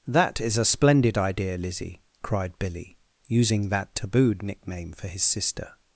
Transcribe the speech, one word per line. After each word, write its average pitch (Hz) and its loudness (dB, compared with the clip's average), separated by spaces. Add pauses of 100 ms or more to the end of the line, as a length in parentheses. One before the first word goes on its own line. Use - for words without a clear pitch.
"That 156 0
is 110 0
a 113 2
splendid 139 4
idea, 95 -2
Lizzie!" 87 -8 (220)
cried 92 -4
Billy, 85 -8 (300)
using 110 2
that 98 -2
tabooed 107 2
nickname 90 -10
for - -12
his 92 -6
sister. - -4 (200)